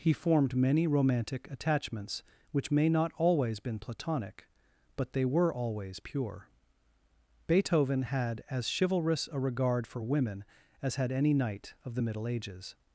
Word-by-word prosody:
He 160 -2 +4
formed 150 -6 +3
many 135 +6 +4
romantic 130 -4 +1
attachments 135 -7 -2 0.3
which 140 +1 -1
may 150 +2 +5
not 160 0 +3
always 145 -11 +3
been 115 -1 -5
Platonic, 115 - -6 0.5
but 130 -2 -4
they 130 -1 +1
were 165 +6 +3
always 105 -6 -5
pure. 115 -1 -6 1.0
Beethoven 150 -7 +3
had 120 -3 -2
as 130 -5 -2
chivalrous 170 -5 +1
a 140 - -3
regard 125 -2 0
for 125 - -8
women 115 -5 -1 0.4
as 135 - 0
had 130 -2 -1
any 145 +3 +3
knight 115 -8 -2
of 125 -2 -8
the 125 - 0
middle 110 -1 -2
ages. 100 -6 -6
130 Hz, 150 wpm, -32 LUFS, 115-150 Hz, 1.0 s, may